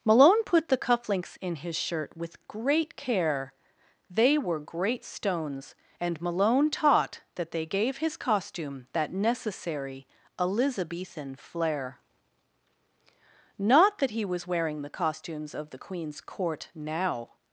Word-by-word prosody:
Malone 280 - +9
put 335 -5 +3
the 260 - +5
cufflinks 235 -7 0
in 180 -3 -3
his 165 +3 -5
shirt 160 -2 -2
with 170 0 -9
great 290 +9 0
care. 155 - 0 0.6
They 245 +10 +5
were 175 - -1
great 180 +10 -2
stones, 155 -8 -4 0.2
and 175 -2 -2
Malone 210 - +3
taught 305 -2 +3
that 170 -2 -5
they 160 -1 -3
gave 220 +10 0
his 315 +1 -2
costume 160 - -2
that 155 -1 -1
necessary 170 - -2 0.3
Elizabethan 180 - -2
flair. 145 -4 -3 1.6
Not 315 - +7
that 275 -5 +2
he 220 -1 -2
was 180 -2 -3
wearing 165 -4 -1
the 145 - -7
costumes 155 -1 -4
of 150 0 -7
the 130 - -12
Queen's 160 -5 -7
Court 170 -5 -4
now. 155 -5 -3
175 Hz, 130 wpm, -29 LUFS, 155-235 Hz, 1.6 s, Malone